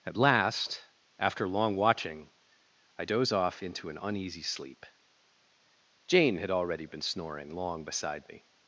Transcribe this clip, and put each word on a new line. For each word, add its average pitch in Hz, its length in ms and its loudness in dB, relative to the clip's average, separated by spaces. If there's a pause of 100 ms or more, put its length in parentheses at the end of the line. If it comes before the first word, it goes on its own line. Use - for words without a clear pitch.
At 85 120 -6
last, 117 680 4 (340)
after 98 280 0
long 104 280 2
watching, 87 540 2 (680)
I 87 80 -6
doze 110 300 2
off 92 280 0
into 87 280 -8
an 78 120 -10
uneasy 95 420 -4
sleep. - 420 -8 (1200)
Jane 147 320 6
had 95 120 -2
already 87 340 0
been 78 160 -10
snoring 76 480 -6
long 82 360 -6
beside 76 440 -6
me. - 160 -20 (220)